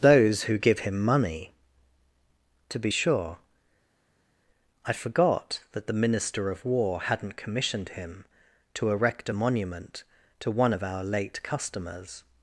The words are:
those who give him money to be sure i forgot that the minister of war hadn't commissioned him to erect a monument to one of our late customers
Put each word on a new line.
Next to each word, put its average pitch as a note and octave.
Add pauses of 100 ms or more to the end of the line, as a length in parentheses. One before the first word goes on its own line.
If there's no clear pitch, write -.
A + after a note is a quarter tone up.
those A#2
who A2
give G#2+
him G2
money G#2 (1160)
to B2+
be C#3+
sure G2 (1500)
i A#2
forgot -
that -
the A2
minister A2
of F2+
war A2
hadn't G#2+
commissioned G#2+
him F2+ (500)
to A2+
erect A2
a A2+
monument G#2 (340)
to -
one A#2+
of G2
our F#2+
late G2+
customers F#2 (180)